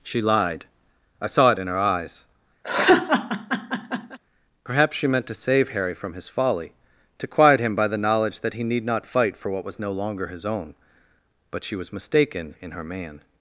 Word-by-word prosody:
She 120 - -3
lied 105 -7 +1 0.5
I - - -3
saw - - +6
it - - -1
in 95 - -6
her 90 +1 -3
eyes. 90 -4 -1 2.4
Perhaps 150 +4 +3
she 145 - 0
meant 130 -2 +1
to 115 - -6
save 130 +3 +2
Harry 95 -3 -2
from 85 - -10
his 90 0 -11
folly, 125 -12 -1 0.5
to - - -7
quiet 150 -3 +7
him 115 -3 -1
by 105 +1 +2
the 110 - -2
knowledge 110 +1 +1
that 115 - -4
he 115 +2 -6
need 120 0 -2
not 115 -2 -2
fight - - +1
for - - -7
what 95 -1 -5
was - - -10
no 105 -2 -5
longer 100 -1 -5
his 90 +2 -13
own; 105 -9 -5 0.8
but - - -7
she - - -5
was - - -9
mistaken 125 - 0
in 90 -2 -13
her 85 0 -10
man. 80 -4 -10
105 Hz, 190 wpm, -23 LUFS, 90-120 Hz, 2.4 s, quiet